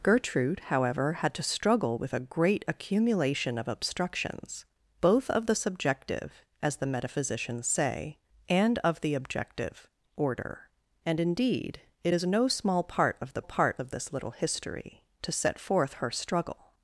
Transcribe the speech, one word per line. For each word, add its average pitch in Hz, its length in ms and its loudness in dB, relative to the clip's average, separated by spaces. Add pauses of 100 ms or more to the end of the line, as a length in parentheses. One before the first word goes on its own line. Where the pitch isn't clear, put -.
Gertrude, 180 600 2
however, 131 480 2
had 156 220 0
to 156 80 -6
struggle 190 540 2
with - 160 -4
a 127 60 0
great 165 480 0
accumulation 160 880 0
of 113 100 -4
obstructions, - 1000 -6 (340)
both 214 300 6
of 226 160 2
the 220 100 4
subjective, - 880 -4 (180)
as 147 160 0
the 135 100 -2
metaphysicians 123 800 -4
say, 147 500 -2 (320)
and 208 300 4
of 165 220 2
the 151 120 0
objective, - 760 -6 (240)
order; - 560 -4 (340)
and 165 140 2
indeed 170 640 0 (220)
it 175 120 4
is 175 120 0
no 208 220 4
small 190 340 0
part 160 380 2
of - 140 -10
the 110 80 -4
part - 380 0
of 127 120 -6
this - 200 -6
little 131 200 -6
history - 760 -6 (160)
to - 100 -6
set - 280 -2
forth 165 360 0
her 120 160 -4
struggle. - 600 -4 (120)